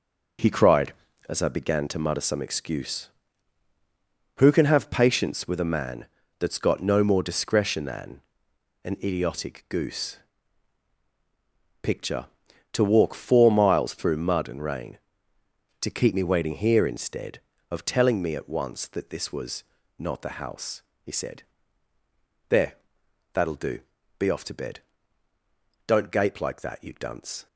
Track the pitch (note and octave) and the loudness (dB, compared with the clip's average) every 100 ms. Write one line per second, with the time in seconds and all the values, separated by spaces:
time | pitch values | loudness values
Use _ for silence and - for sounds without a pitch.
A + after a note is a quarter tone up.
0 | _ _ _ - A2 - G2+ D2 C#2+ - | _ _ _ 0 2 6 6 6 2 -8
1 | _ _ - D#2+ D#2 C2 C#2 D#2 C#2+ D#2+ | _ _ -8 -2 -2 -2 -2 -2 -2 -4
2 | D#2 C#2+ - C#2+ C2+ - - D2+ B1+ - | -2 -2 -4 -6 -6 -8 -6 -6 -6 -12
3 | - _ _ _ _ _ _ _ _ _ | -14 _ _ _ _ _ _ _ _ _
4 | _ _ _ - C#3 D3+ D3 D3+ - - | _ _ _ 6 6 8 4 2 0 4
5 | B2 - D#2 - - F2 E2+ D#2+ B1+ A#1+ | 4 4 -2 -4 -6 -2 0 -2 -4 -10
6 | A#1 _ _ _ E2+ - F#2 - F#2+ G2+ | -14 _ _ _ -4 0 0 2 2 2
7 | G#2 F#2+ F2 - - G#2+ G2+ - C#2 G#1+ | 4 2 0 -6 0 0 0 -4 -6 -8
8 | G1+ - _ _ _ _ _ _ F#2 F#2+ | -12 -18 _ _ _ _ _ _ -8 -4
9 | G2+ F2+ F2 - - - _ F2+ C#2 - | -4 0 -2 -2 -12 -14 _ -4 -4 -6
10 | - - _ _ _ _ _ _ _ _ | -10 -12 _ _ _ _ _ _ _ _
11 | _ _ _ _ _ _ _ _ - - | _ _ _ _ _ _ _ _ -4 -2
12 | - C2 - _ _ _ _ - G2+ A2 | -4 -6 -8 _ _ _ _ 0 4 6
13 | F#2 - - B2 A#2 G#2+ G2+ E2+ B1 - | 4 0 2 6 8 6 4 4 0 -4
14 | F2+ D#2 E2+ F2 A1+ C2 D2+ C2+ A1 - | -2 -2 0 -2 -2 -8 -6 -6 -10 -18
15 | _ _ _ _ _ _ _ _ G#2+ - | _ _ _ _ _ _ _ _ -8 2
16 | A#2 F#2 F2+ F2+ D#2 D2 G#2+ A2+ D#2 A#1 | 2 2 0 0 0 -2 2 4 2 -2
17 | - - G#1 - _ _ _ E2+ - B2+ | -10 -8 -10 -14 _ _ _ -8 -4 2
18 | B2 G#2+ E2+ D2 - D#2 C2 A#1 - - | 2 2 -2 -4 -6 -6 -6 -8 -10 -10
19 | - D#2 - D2 B1 - _ _ _ _ | -10 -10 -8 -8 -8 -12 _ _ _ _
20 | E2+ C#2 - - C2 G1+ - - _ _ | -8 -6 -8 -8 -10 -10 -12 -14 _ _
21 | - - - - _ _ _ _ _ _ | -10 -8 -8 -12 _ _ _ _ _ _
22 | _ _ _ _ _ A2+ D2+ _ _ _ | _ _ _ _ _ 2 2 _ _ _
23 | _ _ _ F#2 E2 D2 D2 A#1 _ _ | _ _ _ -2 -2 -2 -8 -8 _ _
24 | _ _ G2 D#2 - - B1 - _ _ | _ _ -2 -2 -6 -10 -10 -12 _ _
25 | _ _ _ _ _ _ _ _ - A2 | _ _ _ _ _ _ _ _ 0 0
26 | G2+ G#2 G2+ - C#2 - B1+ G#1+ C2+ - | 2 0 0 -2 -6 -6 -10 -10 -16 -12
27 | A#1+ A#1 - - - | -12 -10 -14 -16 -16